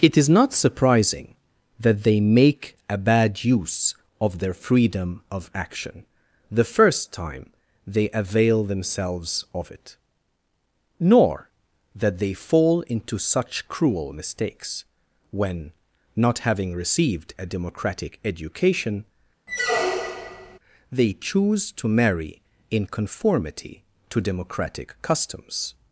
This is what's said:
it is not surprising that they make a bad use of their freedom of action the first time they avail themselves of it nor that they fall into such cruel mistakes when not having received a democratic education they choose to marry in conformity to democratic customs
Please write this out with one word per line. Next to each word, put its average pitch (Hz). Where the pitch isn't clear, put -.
it 160
is 143
not 214
surprising 120
that 107
they 107
make 120
a 101
bad 110
use 113
of 87
their 92
freedom 98
of 95
action -
the 113
first -
time 76
they 107
avail 110
themselves 92
of 87
it -
nor 165
that 101
they 98
fall 160
into 113
such -
cruel 87
mistakes -
when 90
not 120
having 95
received 90
a 95
democratic 87
education 104
they 120
choose 202
to -
marry 107
in 107
conformity -
to -
democratic 92
customs -